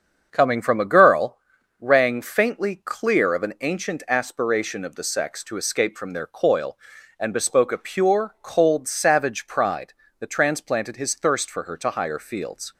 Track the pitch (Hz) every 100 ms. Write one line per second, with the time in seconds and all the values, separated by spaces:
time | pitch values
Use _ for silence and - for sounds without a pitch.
0 | _ _ _ - 135 117 120 110 101 175
1 | 180 82 113 _ _ _ _ _ 120 135
2 | 123 120 - - 226 208 202 190 - -
3 | 226 202 95 87 104 - 139 185 - 160
4 | - 127 123 - 117 110 107 104 92 76
5 | 87 104 76 - - 104 - - 110 -
6 | 95 87 78 - 170 95 69 - - -
7 | - _ 110 110 - 131 123 113 - -
8 | 185 202 220 _ - - 160 151 131 -
9 | 170 151 139 107 - - 107 80 - _
10 | _ _ 113 - 147 151 - 120 110 120
11 | 135 - 160 131 - 95 85 82 123 -
12 | 82 76 - 107 67 - -